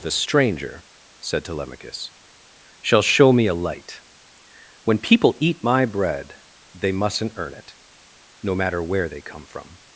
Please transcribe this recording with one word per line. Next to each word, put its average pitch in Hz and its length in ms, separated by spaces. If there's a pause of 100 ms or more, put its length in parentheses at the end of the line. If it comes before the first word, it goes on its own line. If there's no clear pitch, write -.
"The - 80
stranger," 90 760 (340)
said 78 260
Telemachus, 65 640 (720)
"shall 107 220
show 135 280
me 120 140
a 95 80
light; 85 480 (840)
when 110 140
people - 420
eat 165 240
my 127 220
bread 85 500 (380)
they 95 180
mustn't 104 440
earn 76 180
it, - 220 (680)
no 98 140
matter 92 260
where 87 260
they 73 140
come 76 240
from." 73 320 (180)